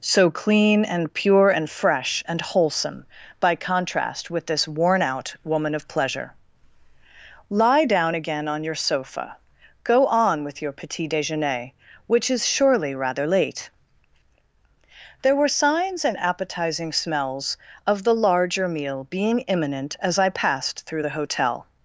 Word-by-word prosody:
so 185 -4 +5
clean 210 +3 +4
and 175 -7 -3
pure 195 0 +6
and 155 -5 -1
fresh 130 -2 0
and 170 0 -3
wholesome 170 -6 -1 0.3
by 175 -2 +3
contrast 180 +1 -3
with 170 -2 -4
this 160 -1 +1
worn 170 +5 +2
out 130 -6 -3
woman 155 -1 -1
of 150 0 -7
pleasure. 130 -2 -3 1.2
"Lie 240 +9 +5
down 170 - +2
again 155 -2 -4
on 150 +1 -4
your 160 0 -5
sofa, 135 -3 -3 0.5
go 250 +3 +5
on 230 - +2
with 145 +1 -10
your 145 -2 -4
petit 160 +4 -7
déjeuner 150 -5 -3 0.3
which 235 +2 +2
is 245 -2 +1
surely 245 - +3
rather 135 +2 -3
late? 190 +4 0 1.5
There 270 +1 +3
were 290 0 +3
signs 315 +4 +1
and 220 - 0
appetizing 170 -3 -3
smells 140 -4 -2 0.3
of 200 -1 0
the 235 - +4
larger 185 -3 +2
meal 140 -5 -5
being 210 - -1
imminent 150 - -3
as 185 0 0
I 190 0 +4
passed 135 -7 -2
through 155 -1 -5
the 150 -1 -4
hotel. 150 -2 -2
170 Hz, 145 wpm, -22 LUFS, 150-205 Hz, 1.5 s, pure